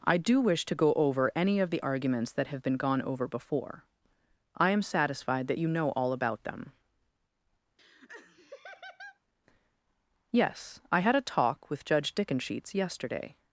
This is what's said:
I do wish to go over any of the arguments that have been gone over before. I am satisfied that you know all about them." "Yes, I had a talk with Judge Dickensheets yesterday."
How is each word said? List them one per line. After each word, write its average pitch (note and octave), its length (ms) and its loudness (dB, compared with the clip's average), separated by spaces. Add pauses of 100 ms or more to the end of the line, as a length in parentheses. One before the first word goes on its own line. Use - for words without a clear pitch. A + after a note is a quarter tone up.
I F3 140 4
do A#3 240 4
wish F#3+ 240 2
to E3 100 -2
go D3+ 180 4
over C3 420 2
any G3 240 2
of F#3 100 0
the E3+ 120 -2
arguments C3 500 0
that C#3 160 -2
have C3+ 140 -8
been C3 160 0
gone C3+ 240 0
over B2+ 260 -4
before. - 580 -6 (720)
I F3+ 140 4
am G#3 100 2
satisfied C#3 680 0
that C#3 120 0
you E3 100 0
know D#3+ 240 0
all B2+ 220 0
about B2 300 -2
them." - 280 -10 (3500)
"Yes, - 500 0 (100)
I F3+ 100 4
had G#3+ 160 4
a C#4 60 4
talk C#3 500 0
with C#3+ 140 -6
Judge D3 300 0
Dickensheets - 600 -4
yesterday." F3 600 -6 (160)